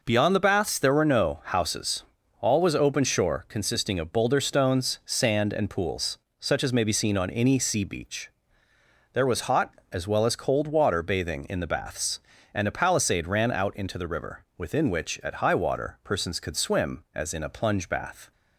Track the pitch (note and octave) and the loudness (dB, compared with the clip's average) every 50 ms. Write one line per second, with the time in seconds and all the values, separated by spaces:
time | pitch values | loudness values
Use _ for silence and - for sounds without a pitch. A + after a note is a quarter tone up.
0 | _ - A2+ A#2 C#3 F3 G3 F#3+ G3 G3 G3 G#3 G#3+ - - - - C3 C#3 D3+ | _ 2 4 4 4 4 4 4 4 4 4 2 0 0 -2 2 2 4 4 4
1 | D#3 D3+ C3+ A2+ F#2 D2+ C#2+ - - - - F#2 E2 - - A#1 - - - - | 4 4 4 4 4 2 0 -4 -6 -2 0 0 0 0 -4 -6 -6 -6 -6 -6
2 | - _ _ _ _ _ _ _ - A2 B2+ D#3+ F3 F3+ D3 - D3 C#3+ C3+ D3 | -8 _ _ _ _ _ _ _ 2 2 4 4 4 2 4 4 2 4 4 2
3 | C3 - - - G2+ E2+ C#2 C2 - _ - A2 F#2+ - A#2 G#2+ - - G2 F2 | 0 2 2 2 2 2 0 -2 -6 _ -6 -4 -2 -2 -2 -2 -2 -2 -2 -2
4 | D#2+ E2+ - A2+ A2+ A#2+ C3+ C3+ - - - C#3+ C3+ C3 C3 C3 B2+ - - - | -2 -2 0 0 2 2 2 0 0 0 2 2 4 4 2 2 0 -2 -6 -6
5 | _ - - - - A#2 G#2+ G#2 G#2 G#2 - - G#2 F#2+ - - F2+ D2+ A#1+ B1 | _ -6 -2 0 2 2 2 2 2 0 0 -2 -4 -2 -2 -2 -4 -2 -4 -4
6 | - - - _ _ _ _ _ - - C#3+ C3 - C3 A#2+ A#2+ A2 G#2+ G#2 - | -6 -6 -6 _ _ _ _ _ 0 0 0 2 2 0 2 2 2 2 0 0
7 | - G#2+ G2+ G2 F2+ F#2+ - A#2 A#2+ C3 C3+ B2+ - - - G#2+ G2 - B1+ B1+ | 0 0 0 0 0 -2 0 2 2 4 4 2 0 -2 -2 -2 -2 -4 -6 -10
8 | B1 _ - - - - _ _ _ _ _ _ _ _ _ _ _ _ _ _ | -10 _ -12 -12 -12 -14 _ _ _ _ _ _ _ _ _ _ _ _ _ _
9 | _ _ _ A#2+ C3+ C3 A2+ - - - C3 E3 G#3+ - _ - _ _ - F#2+ | _ _ _ 0 2 2 0 0 0 2 2 2 2 -2 _ -20 _ _ -8 -8
10 | E2+ G#2 G#2 G#2+ A2 A#2+ - - - - C3 C#3+ D3 D3+ D3 D#3 D3+ B2 F2 E2+ | -2 0 2 2 2 2 0 -2 0 0 0 0 0 0 2 2 4 4 2 2
11 | E2 F2+ G2+ F#2+ F2+ E2+ D#2+ C#2 C#2+ - G2 F2+ F2 D#2+ E2 C#2 G1+ - - - | 0 0 0 0 0 -2 -4 -6 -6 -6 -4 -4 -2 -2 -4 -4 -4 -8 -8 -6
12 | - - - - _ _ - - - _ - G#2 G#2 G2+ - - F3 F#3 F3+ C#3 | -6 -6 -6 -8 _ _ -20 -20 -20 _ -4 -2 -2 -2 0 0 2 2 2 2
13 | - - G2+ F2 D#2+ E2+ G2+ G#2+ A2+ B2 - F2+ G2 G2+ - - G2+ F2+ - F2+ | 2 2 0 0 0 0 0 0 2 0 0 0 -2 -2 -4 -6 -8 -6 -6 -6
14 | F2 D#2+ E2 D2+ A#1 - - - _ _ _ - F2+ - - C#3 E3 A#2 F2 E2 | -6 -4 -4 -6 -6 -8 -14 -16 _ _ _ -10 -8 -4 -2 0 0 2 0 -2
15 | D2+ - - - - D#2 - - - C#3+ F3+ B2 E2+ C#2+ B1+ A#1+ A1 - - _ | -2 -4 -10 -8 -8 -8 -6 -2 0 0 2 2 0 0 -2 -2 -6 -10 -10 _
16 | _ - G#2 - - F#2 E2 - - F2+ D2+ - - - G#3 E3+ F#2 C#2 C2 - | _ -4 -4 -2 -2 -6 -6 -6 -8 -6 -4 -4 -2 0 0 0 0 -2 -6 -10
17 | _ _ _ - D#2 D#2 - D#2+ D#2 C#2+ - - - A2 G#2 F#2+ F2+ - - C2+ | _ _ _ -6 -6 -4 -4 -6 -6 -8 -6 -2 -2 0 0 0 -2 -4 -4 -4
18 | C2+ - - - - - _ _ _ _ _ | -4 -8 -14 -18 -20 -20 _ _ _ _ _